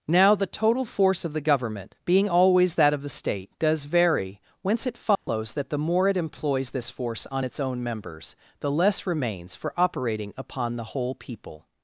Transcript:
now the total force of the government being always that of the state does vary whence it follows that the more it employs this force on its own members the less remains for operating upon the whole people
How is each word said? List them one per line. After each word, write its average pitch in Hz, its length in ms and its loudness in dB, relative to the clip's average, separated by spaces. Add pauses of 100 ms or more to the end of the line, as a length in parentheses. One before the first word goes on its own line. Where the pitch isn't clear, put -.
now 190 280 6
the 190 120 -2
total 233 380 0
force 190 380 0
of 151 100 -4
the 151 80 -2
government 127 540 0 (100)
being 190 220 4
always 180 480 4
that 147 180 6
of 143 80 -4
the 143 80 -6
state 101 500 -4
does 156 260 0
vary 147 560 0 (200)
whence 214 240 -2
it 254 120 -4
follows 110 560 -2
that 143 160 -4
the 147 80 -2
more 175 320 2
it 190 80 0
employs 143 540 -2
this 123 180 -4
force 117 380 -6
on 135 180 -2
its 127 160 -6
own 127 240 -2
members 98 520 -6 (240)
the 143 120 -2
less 175 340 0
remains 117 500 -4
for - 220 -6
operating 117 580 -2
upon 120 400 -6
the 117 100 -6
whole 127 300 -4
people 80 500 -12 (180)